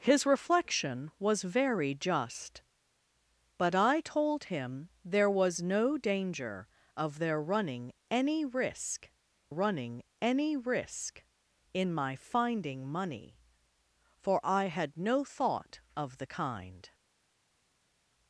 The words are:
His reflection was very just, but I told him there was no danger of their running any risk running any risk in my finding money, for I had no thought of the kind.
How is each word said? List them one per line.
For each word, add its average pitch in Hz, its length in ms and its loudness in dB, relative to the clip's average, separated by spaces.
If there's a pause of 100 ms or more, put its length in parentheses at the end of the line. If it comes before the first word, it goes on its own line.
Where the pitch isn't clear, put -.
His 277 240 6
reflection 160 920 2
was 208 240 2
very 190 500 2
just, 143 680 -2 (960)
but 175 160 2
I 240 260 4
told 302 440 0
him 135 440 -6 (160)
there 202 240 4
was 185 320 2
no 208 340 2
danger 185 720 -4 (300)
of 147 220 -4
their 160 200 0
running 147 520 -2 (180)
any 285 340 2
risk - 680 -4 (380)
running 143 540 -2 (180)
any 277 360 2
risk - 680 -4 (500)
in 185 200 2
my 135 220 0
finding 180 720 -2
money, 156 540 -6 (760)
for 190 280 2
I 196 220 2
had 156 280 -2
no 240 300 0
thought - 560 -4 (160)
of 131 220 -6
the 135 80 -6
kind. 95 640 -6 (1400)